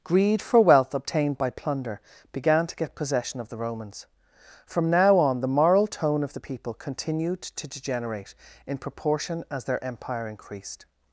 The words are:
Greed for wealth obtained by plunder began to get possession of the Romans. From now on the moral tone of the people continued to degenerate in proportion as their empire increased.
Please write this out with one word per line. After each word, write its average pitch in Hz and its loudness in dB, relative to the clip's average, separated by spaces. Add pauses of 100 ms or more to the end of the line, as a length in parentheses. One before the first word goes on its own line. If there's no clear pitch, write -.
Greed 202 2
for - 4
wealth 151 6
obtained 143 -2
by 131 -2
plunder 127 -6 (320)
began 156 2
to - -14
get - -6
possession 135 -4
of 117 -10
the 117 -10
Romans. 113 -8 (580)
From 165 0
now 190 6
on 131 2
the 131 -2
moral 175 4
tone 151 -2
of 139 -6
the 143 -10
people 123 -8
continued 160 -6
to - -12
degenerate 120 -8 (280)
in 139 -8
proportion 151 -4
as 135 -8
their - -4
empire 120 -8
increased. - -14 (260)